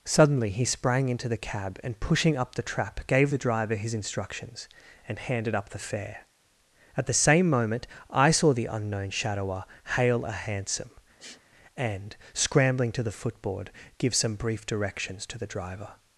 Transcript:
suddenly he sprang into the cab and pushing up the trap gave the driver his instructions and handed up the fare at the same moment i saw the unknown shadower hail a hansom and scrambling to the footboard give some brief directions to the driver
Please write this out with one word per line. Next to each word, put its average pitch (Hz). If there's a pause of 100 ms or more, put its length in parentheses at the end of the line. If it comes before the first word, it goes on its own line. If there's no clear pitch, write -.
suddenly 143
he 110
sprang 131
into 120
the 113
cab 98
and 123
pushing 160
up 123
the 120
trap -
gave 139
the 139
driver 113
his 110
instructions - (400)
and 107
handed 113
up 101
the 104
fare 104 (720)
at 120
the 120
same 165
moment 120 (220)
i 139
saw 156
the 117
unknown 101
shadower 95 (300)
hail 123
a 113
hansom 98 (840)
and 104 (180)
scrambling 131
to 123
the 110
footboard 98 (280)
give 123
some 110
brief 113
directions 101
to -
the -
driver 95 (240)